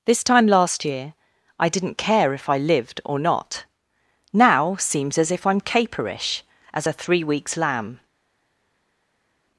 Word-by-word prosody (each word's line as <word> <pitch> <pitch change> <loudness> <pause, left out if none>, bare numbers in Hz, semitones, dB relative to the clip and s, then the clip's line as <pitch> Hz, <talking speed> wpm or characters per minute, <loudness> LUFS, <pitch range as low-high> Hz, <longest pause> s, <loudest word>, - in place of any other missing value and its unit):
This 235 0 +3
time 245 -3 +6
last 185 -4 +3
year 140 0 -6 0.5
I 165 - +2
didn't 185 0 -4
care 210 -9 +2
if 140 +1 -10
I 140 - +3
lived 135 -4 -1
or 145 -1 -4
not. 170 +3 -2 0.7
Now 195 -6 +5
seems 140 -2 -1
as 160 - +2
if 180 +1 -4
I'm 195 +1 +2
caperish 235 +2 -2 0.3
as 155 +1 -3
a 160 - -1
three 175 +1 -1
weeks' 145 +1 -4
lamb. 120 -7 -3
165 Hz, 145 wpm, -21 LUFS, 145-195 Hz, 0.7 s, time